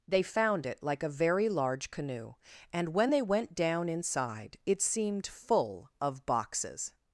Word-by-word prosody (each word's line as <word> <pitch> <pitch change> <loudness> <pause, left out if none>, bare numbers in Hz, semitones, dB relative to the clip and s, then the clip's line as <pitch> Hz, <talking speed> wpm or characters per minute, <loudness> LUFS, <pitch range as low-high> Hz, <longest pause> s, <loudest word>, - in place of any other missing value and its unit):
They 190 -1 +5
found 205 -3 +2
it 125 - -6
like 145 +1 -2
a 160 - 0
very 170 +8 +3
large 135 -9 -1
canoe, 125 -5 -7 0.4
and 170 -2 -1
when 220 +8 +4
they 290 -1 +5
went 210 -5 0
down 170 0 +1
inside 130 -10 -3
it 195 0 +2
seemed 205 -3 +1
full 110 - 0
of 140 -1 -3
boxes. - - -1
165 Hz, 160 wpm, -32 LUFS, 135-200 Hz, 0.4 s, They